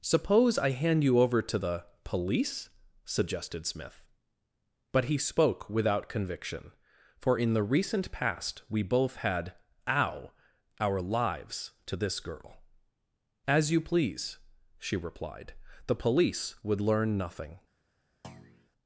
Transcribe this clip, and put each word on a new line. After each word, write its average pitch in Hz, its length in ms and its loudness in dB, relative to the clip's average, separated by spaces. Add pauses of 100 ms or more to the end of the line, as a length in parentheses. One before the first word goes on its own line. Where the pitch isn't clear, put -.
"Suppose 214 560 4
I 135 140 0
hand 156 320 2
you 127 160 6
over 120 240 6
to - 160 -2
the 87 280 -2 (200)
police?" - 640 -2 (360)
suggested 85 640 -4
Smith. - 400 -12 (880)
But 127 120 4
he 143 120 0
spoke - 520 2
without 104 400 0
conviction, 90 640 -6 (480)
for 127 180 2
in 117 160 2
the 110 100 2
recent 180 480 0
past - 580 -6
we 110 140 0
both 123 340 0
had 90 380 -4 (320)
ow 107 440 -2 (480)
our 98 220 2
lives 95 720 -4 (140)
to 95 100 -4
this 95 240 -2
girl. - 420 -12 (840)
"As 151 240 4
you 165 100 4
please," 160 580 -2 (400)
she - 160 -4
replied. 80 580 -8 (340)
"The 120 80 2
police 127 680 2
would 104 180 2
learn 107 360 2
nothing." 87 440 -6 (1300)